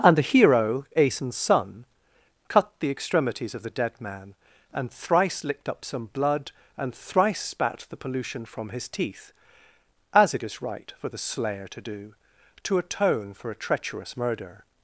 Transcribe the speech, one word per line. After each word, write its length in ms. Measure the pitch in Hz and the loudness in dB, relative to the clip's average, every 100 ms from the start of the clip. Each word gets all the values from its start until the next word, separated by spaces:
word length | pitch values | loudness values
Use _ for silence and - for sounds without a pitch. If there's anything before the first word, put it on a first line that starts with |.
And 140 | - 156 | 8 8
the 60 | |
hero, 600 | 135 262 196 120 110 127 - 160 | 6 8 8 8 4 -2 -2 2
Aeson's 400 | 139 - 131 - | 2 2 -6 -6
son, 480 | - 180 98 95 123 _ _ _ _ _ _ | 2 2 2 -14 -20 _ _ _ _ _ _
cut 240 | - - _ | 2 2 _
the 100 | 143 | -4
extremities 640 | 135 - 165 127 - 110 | -4 0 2 2 -4 -8
of 80 | 117 | -8
the 80 | 107 | -8
dead 220 | 117 117 _ | -4 -4 _
man, 340 | 107 98 98 98 _ _ _ | -10 -10 -14 -20 _ _ _
and 180 | - 127 | -8 -8
thrice 520 | - - 175 190 - | -10 0 2 2 -4
licked 260 | 147 139 - | -6 -6 -6
up 160 | - | -8
some 240 | - 131 110 | -8 -10 -8
blood 400 | 135 143 147 139 _ _ | -2 -2 -2 -6 _ _
and 200 | - 135 | -8 -8
thrice 440 | - - 185 208 - | -8 0 2 2 0
spat 460 | - - 117 - - | -10 -4 -4 -4 -16
the 80 | - | -12
pollution 480 | 135 131 120 123 | -6 -6 -6 -10
from 240 | 113 - 107 | -10 -10 -8
his 180 | 120 - | -8 -10
teeth, 440 | - 127 - - _ _ _ _ _ _ _ _ | -6 -6 -6 -20 _ _ _ _ _ _ _ _
as 200 | 202 202 | 4 6
it 80 | - | 2
is 200 | 110 - | -8 -8
right 300 | 123 101 - - | -8 -8 -12 -10
for 100 | 127 | -10
the 80 | 117 | -8
slayer 500 | - - 113 98 98 | -8 -4 -4 -4 -10
to 140 | - | -14
do, 340 | 107 104 104 _ _ _ _ - | -12 -12 -14 _ _ _ _ -14
to 140 | - 185 | -4 -4
atone 560 | - - 196 127 101 | -4 0 2 2 -4
for 180 | 98 117 | -10 -10
a 40 | 104 | -10
treacherous 600 | - 151 - 101 95 123 | -4 -4 -4 -10 -10 -4
murder. 480 | 120 113 90 101 _ _ | -2 -2 -8 -16 _ _